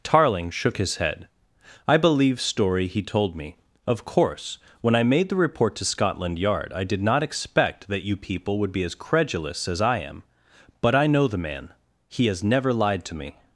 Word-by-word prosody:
Tarling 105 - +4
shook 85 - -2
his - - -1
head. - - -3 0.6
"I 155 - +7
believe 140 -6 +3
story 95 0 +1
he 100 +3 -4
told 100 -2 -1
me. 75 -2 -12 0.3
Of - - -2
course, - - 0 0.2
when 115 0 +3
I 115 - +4
made 150 +11 +3
the 200 - -2
report 140 - +1
to - - -6
Scotland 85 -2 -1
Yard 100 +1 -1
I 95 - -4
did 95 +1 -3
not 115 +9 +2
expect 150 - -1
that 100 -1 -4
you 100 0 -3
people 100 +1 -5
would 100 -2 -1
be 95 -1 -2
as 85 0 -5
credulous 95 - -1
as - - -3
I - - +2
am, - - -12 0.6
but 120 +2 +4
I 145 +2 +5
know 140 -2 +4
the 105 - -5
man. 75 -6 -7 0.4
He 125 - 0
has 95 -3 -3
never 130 +4 +2
lied 105 -6 0
to 85 - -9
me." 70 -2 -11
105 Hz, 200 wpm, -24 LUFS, 90-135 Hz, 0.6 s, I